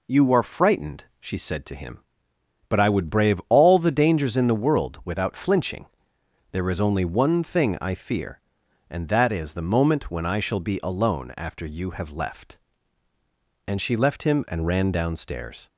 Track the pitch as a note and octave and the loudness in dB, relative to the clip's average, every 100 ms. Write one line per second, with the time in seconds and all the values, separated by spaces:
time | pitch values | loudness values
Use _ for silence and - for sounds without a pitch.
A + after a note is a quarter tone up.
0 | - C3+ C3+ B2 A2 - F#3 G#3+ D2+ C2 | 2 4 6 4 2 2 2 2 -4 -10
1 | - _ - F#2 - D#2+ - C2+ C2 A#1 | -18 _ -8 -6 -4 -6 -8 -12 -12 -14
2 | _ _ _ _ _ _ _ G2+ G2+ G2+ | _ _ _ _ _ _ _ 2 4 2
3 | D#2+ G#2+ G#2+ F#2 - B2 E3+ F#3 E3 C#3+ | 2 2 2 2 4 6 8 6 4 2
4 | D#3 D#3+ C#3 A#2 B2 A2+ B2 C3 C2+ - | 2 2 0 0 0 2 2 0 -2 -8
5 | - F2 F#2 - - F#3+ - - - _ | -8 -4 -4 -4 0 0 0 -10 -16 _
6 | _ _ _ _ _ F#2 F#2 F2+ G#2 G2 | _ _ _ _ _ -2 -2 0 0 2
7 | F2+ F#2 C#3 E3+ E3 F3+ B2+ - F#2+ F#2+ | 0 0 2 0 0 0 0 -2 -4 -6
8 | - F3 - - _ _ _ _ _ E2+ | -4 -6 -6 -14 _ _ _ _ _ -8
9 | D#2+ G#2+ B2 G2 D#2 F2 E2 A#2 D3 D3+ | 0 2 2 0 -6 -6 0 2 2 0
10 | - E2 E2+ G2+ - G2+ F2+ G2 F2+ F#2 | -4 -6 -4 -4 -4 -4 -4 -4 -4 -2
11 | A2+ D#2 B1 - D#2+ - D#2+ D#2 F#2 - | -2 -2 -8 -10 -12 -10 -10 -6 -8 -8
12 | D#2+ D2 C#2+ - - - _ _ _ _ | -10 -6 -8 -8 -20 -20 _ _ _ _
13 | _ _ _ _ _ _ - G2 - A2+ | _ _ _ _ _ _ -6 -6 -2 0
14 | C3+ - D#3 D3 - E2+ E2 F2+ F#2+ F2 | 0 0 0 0 -2 -4 0 0 0 0
15 | E2+ D#2+ - B1+ A#1 - - | -4 -6 -8 -10 -10 -16 -20